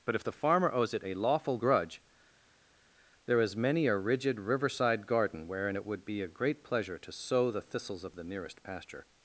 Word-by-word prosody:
But -, -, 0 dB
if -, -, -2 dB
the -, -, -3 dB
farmer 170 Hz, +2 st, +3 dB
owes 120 Hz, -4 st, +1 dB
it -, -, -2 dB
a 95 Hz, 0 st, -5 dB
lawful 135 Hz, +7 st, +1 dB
grudge, 115 Hz, -9 st, +2 dB, 1.2 s
there 120 Hz, -1 st, +4 dB
is 105 Hz, -3 st, +1 dB
many 140 Hz, +7 st, +2 dB
a 100 Hz, -, +4 dB
rigid 130 Hz, +4 st, 0 dB
riverside 120 Hz, -2 st, +1 dB
garden 95 Hz, -9 st, +1 dB
wherein 100 Hz, +2 st, -2 dB
it 100 Hz, -, -5 dB
would 105 Hz, -3 st, -6 dB
be 105 Hz, -1 st, -5 dB
a 95 Hz, -, -4 dB
great 125 Hz, -, -2 dB
pleasure 105 Hz, -7 st, -2 dB
to -, -, -15 dB
sow 125 Hz, -1 st, +1 dB
the 105 Hz, -, -4 dB
thistles 95 Hz, -3 st, -8 dB
of 95 Hz, -, -11 dB
the 85 Hz, -, -11 dB
nearest 95 Hz, +3 st, -9 dB
pasture. -, -, -12 dB
115 Hz, 200 wpm, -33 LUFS, 95-130 Hz, 1.2 s, there